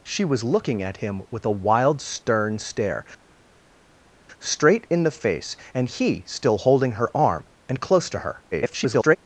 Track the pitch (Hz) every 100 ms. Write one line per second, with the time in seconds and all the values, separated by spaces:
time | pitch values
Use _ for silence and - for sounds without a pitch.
0 | - - 185 127 117 202 180 107 95 98
1 | 107 95 - 113 113 101 95 113 135 151
2 | - - - 110 107 107 - - 101 76
3 | - - _ _ _ _ _ _ _ _
4 | _ _ - - - - 151 226 - 170
5 | 160 - 113 78 - - - 127 123 -
6 | 254 87 - - 127 107 127 135 131 104
7 | 117 - 139 78 - _ - 131 - 185
8 | - - - - _ 78 - - 131 120
9 | 156 165